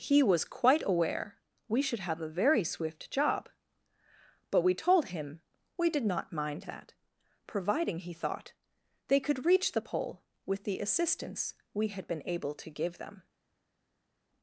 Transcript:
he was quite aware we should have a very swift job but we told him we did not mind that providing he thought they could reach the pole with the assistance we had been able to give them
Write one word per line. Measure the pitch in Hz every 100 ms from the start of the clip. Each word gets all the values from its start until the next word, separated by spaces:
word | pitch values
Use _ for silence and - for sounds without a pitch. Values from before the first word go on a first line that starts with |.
he | - 285
was | 247 170
quite | - - - 302
aware | - 175 165 - - _ _ _ _
we | 247
should | 277 214
have | 180 165
a | 160
very | 156 240 294
swift | 170 - 160 - -
job | - 294 - - _ _ _ _ _ _ - - _ _
but | 190
we | 175
told | 180 - 370 220
him | 170 147 156 _ _ _ -
we | 339
did | 302
not | 220 175 -
mind | 160 151 147
that | - - - _ _ _ _ _
providing | - 202 185 254 285 170
he | 175
thought | 165 156 - - _ _ _ _ _ -
they | 277
could | 277 277
reach | 302 370 -
the | 220
pole | - 160 - - _ _ -
with | 196
the | - 185
assistance | 208 - 339 - - - - - _
we | 202 220
had | 180 -
been | 165 -
able | 175 147
to | 147 -
give | 151 170 170
them | - - _ _ _ _ _ _ _ _ _ _ _ _